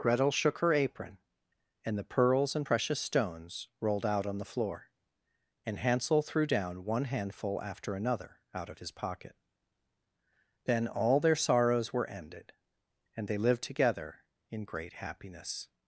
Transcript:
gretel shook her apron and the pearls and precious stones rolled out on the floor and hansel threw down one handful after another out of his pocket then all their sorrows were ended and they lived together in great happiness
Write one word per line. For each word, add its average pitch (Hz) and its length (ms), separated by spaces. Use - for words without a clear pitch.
gretel 123 300
shook - 260
her 170 160
apron 127 460
and 110 100
the 101 160
pearls 131 440
and 151 100
precious - 380
stones 85 680
rolled 107 260
out 104 200
on 101 120
the 98 60
floor 98 480
and 104 100
hansel 123 460
threw 156 240
down 92 380
one 113 180
handful 101 580
after 98 360
another 104 420
out 85 140
of 78 100
his 87 140
pocket - 420
then 117 200
all 113 320
their 160 160
sorrows 120 580
were 123 160
ended 92 440
and 107 100
they 104 120
lived 117 260
together 101 560
in 110 120
great 85 300
happiness - 760